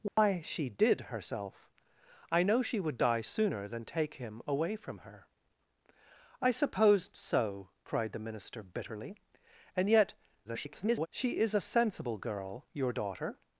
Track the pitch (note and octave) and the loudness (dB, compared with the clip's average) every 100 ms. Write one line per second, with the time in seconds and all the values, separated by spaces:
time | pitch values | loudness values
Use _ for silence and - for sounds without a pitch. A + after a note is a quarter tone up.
0 | - - G#3 F#3 - - C3+ G2+ A3+ - | 0 2 4 2 -4 -4 -4 2 4 4
1 | - A2+ - A2+ G2 - _ _ _ _ | 0 -6 -4 -6 -6 -10 _ _ _ _
2 | _ - - E3+ F#3 A#3+ A#3 A3 D#3+ B2 | _ -20 -2 0 4 2 2 -2 -2 2
3 | C3 A#2 A2+ - G#3+ A2+ G2+ A#2 A2+ E3 | 2 2 -2 0 0 0 -4 -6 -4 -2
4 | D3+ - A#2+ A2 - C#3+ E3 G#3+ - G#2 | -2 -4 -10 -8 -4 -2 0 -4 -8 -12
5 | G#2+ G#2 - _ _ _ _ _ _ _ | -14 -18 -20 _ _ _ _ _ _ _
6 | _ - - - B3+ A#3+ C#4+ - G#3+ G3+ | _ -20 -20 0 0 2 0 6 6 6
7 | - - - C#3+ A2 G2 F#2 _ - C3+ | 2 -12 0 2 2 -4 -12 _ -4 -2
8 | A2 G#2+ A2 A2 - A#2+ F#2+ A2+ G#2 A2 | -2 -4 -6 -8 -10 -12 -8 -8 -8 -8
9 | B2+ G3+ _ _ _ - - - G3 A3 | -10 -14 _ _ _ -20 -4 -2 4 4
10 | G3 - _ _ - A#2 - - G3+ A3 | 4 -2 _ _ -8 -8 -8 -4 0 0
11 | D#3 - B3 - G#3+ G3+ - A#3 A#3 - | -2 -2 -2 0 2 2 2 2 2 0
12 | B2 G#2+ A#2+ G2+ F#2+ A2 _ D3 C3 A#2+ | -4 -2 -4 -4 -6 -10 _ -2 -2 0
13 | G2+ F#2 E3 C4 _ | -4 -4 -6 -8 _